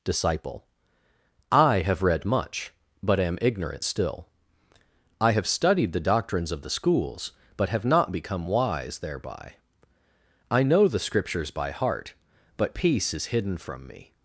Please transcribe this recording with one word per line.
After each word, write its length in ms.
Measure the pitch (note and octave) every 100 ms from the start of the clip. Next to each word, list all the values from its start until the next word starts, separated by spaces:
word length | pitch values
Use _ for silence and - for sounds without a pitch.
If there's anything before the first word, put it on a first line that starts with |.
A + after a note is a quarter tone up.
Disciple. 600 | - - F2 E2 - A#1+ _ _ _ _ _ _ _ _ _
I 300 | C3+ D#3 G2+
have 200 | E2+ E2+
read 240 | F#2 D#2+
much, 480 | G2 B2 - - - _ _ _
but 160 | G2 F#2+
am 180 | F2 F2
ignorant 440 | B2 G#2 E2 C2+
still; 440 | - - F2 - - _ _ _ _ _ _ _ _ _
I 120 | A#2
have 180 | G#2+ F#2
studied 440 | - E3+ F#3+ G#2
the 80 | F2
doctrines 520 | E2+ A2 - F#2 E2
of 100 | D#2
the 80 | D2
schools, 640 | - F3 D#3+ C#2+ - - _ _ -
but 140 | G2
have 160 | G#2+ A2+
not 260 | E3 B2+
become 360 | F2+ - F#2+ E2+
wise 520 | A2 B2+ D2+ B1+ -
thereby; 540 | D#2+ C#2 B1+ G1+ G1+ - _ _ _ _ _ _ _ _ _
I 120 | A#2
know 240 | C3+ F3 G3+
the 120 | G#2
Scriptures 500 | - G#2+ - F2 D#2
by 220 | - C#2+
heart, 420 | - B2 B1 - - _ _ _ -
but 160 | G#2
peace 400 | - F3 B2 -
is 120 | D#2 -
hidden 320 | A#2 G2 F2+
from 300 | - C2 C2
me. 240 | F2+ - _